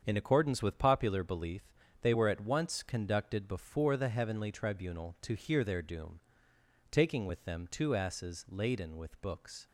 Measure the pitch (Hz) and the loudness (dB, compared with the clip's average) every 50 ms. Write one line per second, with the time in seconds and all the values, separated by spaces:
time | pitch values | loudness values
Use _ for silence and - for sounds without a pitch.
0 | - - 104 104 - - 131 147 160 143 127 - 113 101 - - - 135 135 - | 0 0 0 0 4 4 4 6 6 4 0 2 0 0 2 4 6 6 6 6
1 | - 107 95 95 90 - 92 85 85 85 87 101 - - _ - - _ _ - | 4 0 0 0 0 -2 -2 -2 -2 -4 -6 -6 -10 -16 _ -20 -20 _ _ 0
2 | - 120 117 113 110 104 98 - 101 107 135 156 170 170 - - - - - 113 | 2 4 6 6 6 4 4 0 0 0 0 0 0 -2 -4 -8 -6 -4 -4 -2
3 | 104 98 104 104 - _ - 107 98 98 98 92 - - - 151 151 147 139 131 | 0 2 2 0 2 _ -4 -4 -2 -4 -8 -8 -8 -4 0 2 2 2 2 2
4 | 135 127 107 120 117 107 110 107 107 104 104 - - 107 101 92 92 90 85 82 | 0 0 0 0 0 0 -2 -2 -4 -4 -4 -2 -2 -2 -2 -2 -4 -6 -6 -6
5 | 82 85 85 _ - - 113 - - - 156 147 117 98 92 87 82 80 85 80 | -8 -8 -10 _ -6 -6 -6 -6 -2 0 2 2 2 2 0 -2 -4 -6 -8 -8
6 | 78 82 85 82 _ _ _ _ _ _ _ _ _ _ _ _ _ _ - 147 | -8 -12 -14 -18 _ _ _ _ _ _ _ _ _ _ _ _ _ _ 2 2
7 | 165 160 - 123 101 90 85 - - 92 85 82 87 - - - 156 151 127 98 | 2 4 2 -2 -2 -2 -4 -6 -4 -6 -6 -6 -6 -8 -4 -4 0 0 2 2
8 | 95 90 - - - 87 85 - - - 92 95 104 123 127 104 90 80 80 80 | 0 -2 -4 -6 -8 -8 -10 -10 -12 -10 -6 -2 0 0 0 -2 -4 -8 -8 -10
9 | 82 78 - - - 98 82 - - - - - - _ | -10 -12 -12 -8 -6 -6 -6 -6 -10 -16 -16 -16 -16 _